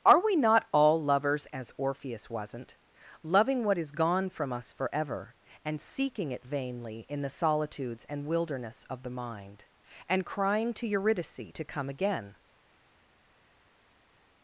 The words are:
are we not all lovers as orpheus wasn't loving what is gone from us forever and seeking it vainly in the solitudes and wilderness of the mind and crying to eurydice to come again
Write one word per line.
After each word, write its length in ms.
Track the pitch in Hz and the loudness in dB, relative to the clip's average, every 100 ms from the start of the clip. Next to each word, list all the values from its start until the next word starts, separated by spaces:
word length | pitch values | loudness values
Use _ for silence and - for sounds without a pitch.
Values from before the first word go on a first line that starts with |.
are 200 | 196 302 | 8 8
we 120 | 427 | 6
not 320 | 359 233 226 - | 4 6 4 4
all 260 | 151 151 160 | 6 6 6
lovers 460 | 147 139 143 147 - | 4 2 2 0 -4
as 240 | 135 123 - | -8 -8 -4
orpheus 500 | 135 135 135 110 - | -4 -2 -8 -8 -6
wasn't 500 | 113 104 120 - - _ _ - - | -6 -6 -10 -12 -18 _ _ -20 -14
loving 420 | 156 190 220 262 | 2 4 4 2
what 140 | 220 185 | 2 0
is 140 | 151 | -2
gone 380 | 143 160 180 190 | 0 2 2 0
from 200 | - 139 | -2 -2
us 200 | 123 - | -2 -4
forever 640 | - 131 151 151 101 104 _ _ - | -2 -2 0 -2 -4 -8 _ _ -10
and 160 | 156 151 | -6 -4
seeking 520 | - - 269 - 151 | -4 -2 -2 -2 -4
it 120 | 123 | -6
vainly 640 | 123 143 127 123 117 110 - | -4 -4 -4 -6 -8 -10 -8
in 140 | 147 | -4
the 80 | 143 | -2
solitudes 720 | - 160 151 151 - 127 117 | 0 2 2 -2 -4 -6 -6
and 200 | - 147 | -8 -8
wilderness 580 | 143 165 165 131 117 - - | -2 -2 -2 -4 -6 -6 -8
of 140 | 127 | -8
the 80 | 127 | -8
mind 560 | 127 120 107 98 101 - _ _ - - | -6 -8 -10 -12 -18 -20 _ _ -20 -2
and 160 | 190 | -2
crying 480 | 180 - 196 208 233 | -2 -2 0 0 0
to 140 | 226 202 | -4 -2
eurydice 680 | 202 202 202 165 - - | 0 2 0 -2 -8 -10
to 120 | - | -8
come 240 | 156 156 135 | -6 -6 -6
again 480 | 139 196 156 101 98 _ _ _ _ _ _ _ _ _ _ _ _ _ _ _ _ _ _ _ _ | -2 -2 -2 -6 -16 _ _ _ _ _ _ _ _ _ _ _ _ _ _ _ _ _ _ _ _